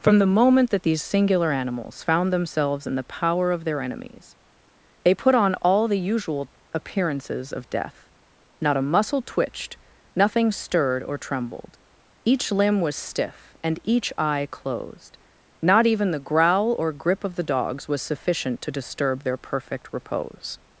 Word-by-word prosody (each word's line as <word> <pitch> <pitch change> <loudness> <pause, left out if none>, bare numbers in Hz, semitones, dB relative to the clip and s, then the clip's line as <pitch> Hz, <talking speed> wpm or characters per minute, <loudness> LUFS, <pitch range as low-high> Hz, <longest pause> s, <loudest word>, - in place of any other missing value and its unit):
From 210 0 +7
the 200 - +6
moment 245 +6 +6
that 200 -3 +1
these 160 -3 +1
singular 195 -5 +2
animals 125 -4 -4
found 175 +2 +2
themselves 150 -5 -1
in - - -2
the 130 - -2
power 170 +6 0
of 175 -1 -3
their 150 -3 -1
enemies, 130 -1 -10 0.7
they 180 - +8
put 260 +6 +4
on 200 -5 +4
all 195 +5 +4
the 205 -3 +1
usual 180 -8 -2 0.2
appearances 150 -5 -3
of 125 -2 -8
death; - - -6 0.5
not 145 -2 +2
a 135 - +1
muscle 210 - +2
twitched, - - -4 0.4
nothing 220 +3 +4
stirred 140 -10 0
or 145 0 -5
trembled; 125 -4 -7 0.5
each 250 +1 +2
limb 200 0 +3
was 150 -4 -1
stiff, - - -6
and 160 0 -2
each 230 -3 +1
eye 145 -2 0
closed; - - -8 0.4
not 195 +7 +6
even 215 -3 +3
the 150 -5 -4
growl 175 +9 +4
or 160 0 -1
grip 175 +8 -1
of 190 -3 -4
the 175 - -3
dogs 130 -1 -2
was 145 -2 -1
sufficient 150 -4 -2
to 140 - -6
disturb 135 0 -2
their 130 -2 -2
perfect - - -7
repose. - - -6
170 Hz, 160 wpm, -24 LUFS, 145-200 Hz, 0.7 s, they